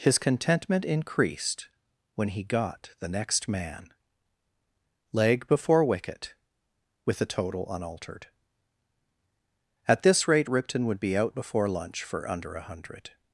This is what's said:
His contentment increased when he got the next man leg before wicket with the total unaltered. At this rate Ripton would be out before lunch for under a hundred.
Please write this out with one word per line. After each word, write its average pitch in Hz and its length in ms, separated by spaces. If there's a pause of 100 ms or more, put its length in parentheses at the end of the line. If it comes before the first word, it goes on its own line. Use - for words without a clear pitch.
His 135 160
contentment 165 640
increased - 840 (480)
when 107 140
he 101 120
got 107 480 (100)
the 95 80
next 98 400
man 92 460 (1160)
leg 113 360
before 160 360
wicket - 520 (720)
with 110 100
the 107 80
total 92 420
unaltered. 87 600 (1600)
At 117 160
this 190 240
rate 151 220
Ripton 127 360
would 104 140
be 98 180
out 110 180
before 104 360
lunch 87 340
for - 260
under 85 260
a 82 120
hundred. - 480 (180)